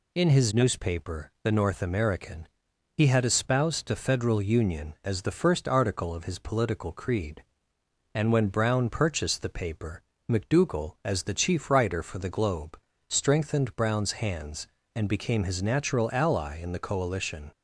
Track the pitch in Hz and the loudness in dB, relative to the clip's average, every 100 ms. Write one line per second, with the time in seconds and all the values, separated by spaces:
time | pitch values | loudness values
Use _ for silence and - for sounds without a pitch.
0 | _ 175 175 135 117 107 123 - - 87 | _ 0 6 6 6 4 2 2 -4 -4
1 | - 80 - _ 110 107 101 92 90 95 | -6 -10 -10 _ 0 2 2 0 -2 0
2 | 113 87 - 78 82 _ _ _ _ - | 0 -2 -6 -14 -16 _ _ _ _ 2
3 | 147 127 120 - - 131 160 147 - 110 | 4 6 4 0 2 0 2 -2 -4 -4
4 | - 131 120 110 101 120 104 78 76 - | 0 0 2 2 4 4 2 -2 -8 -8
5 | 98 95 - - 170 175 - 131 113 - | -6 -4 -4 0 0 0 0 2 2 -2
6 | 87 82 92 87 - 107 117 107 85 - | -4 -4 -8 -8 -4 -2 -2 -2 -6 -6
7 | - 117 78 78 _ _ _ _ _ _ | -2 -2 -2 -12 _ _ _ _ _ _
8 | _ 113 110 113 104 104 113 127 120 - | _ 0 4 4 4 2 2 2 0 0
9 | 160 - 92 - - - 90 80 80 85 | 0 0 -4 -4 -6 -6 -8 -6 -10 -12
10 | _ _ - 113 - 160 185 78 80 _ | _ _ -2 -2 4 4 4 -2 -6 _
11 | 110 95 - 98 - 165 - 135 110 87 | -4 -4 -2 -2 0 0 2 2 2 -2
12 | - 95 92 - 107 85 76 - _ _ | -6 -6 -6 -2 -2 -2 -8 -18 _ _
13 | _ - - 151 151 147 127 - 110 107 | _ -2 2 2 2 -2 -2 0 0 0
14 | 101 - 110 85 76 76 - _ _ 120 | -2 -2 -4 -4 -8 -12 -14 _ _ -4
15 | 101 101 - 117 92 90 101 135 - 127 | -2 -2 0 -2 0 -2 0 -2 0 0
16 | 113 123 165 110 76 78 87 87 - 98 | 0 0 0 0 -2 -8 -6 -6 -4 -4
17 | 90 92 - 82 76 _ | -2 -4 -6 -8 -14 _